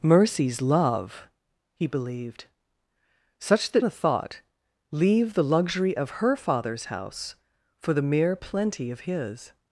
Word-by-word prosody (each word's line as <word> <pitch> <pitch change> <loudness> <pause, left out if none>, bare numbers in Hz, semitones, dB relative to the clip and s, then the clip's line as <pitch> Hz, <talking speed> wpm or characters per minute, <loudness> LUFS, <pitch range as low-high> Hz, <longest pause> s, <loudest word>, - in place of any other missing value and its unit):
Mercy's 160 - +5
love 135 -4 +1 0.5
he 165 - -2
believed 125 -5 -6 0.9
such - - +2
that - - +4
a - - +2
thought, - - -1 0.5
leave 210 +8 +3
the 175 -4 +3
luxury 175 +5 +1
of 140 -2 -5
her 255 +5 +3
father's 120 - -3
house - - -8 0.4
for 165 - -1
the 145 -2 +1
mere 155 +6 +2
plenty 195 - -4
of 120 - -10
his. 140 - -7
155 Hz, 130 wpm, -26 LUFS, 125-185 Hz, 0.9 s, Mercy's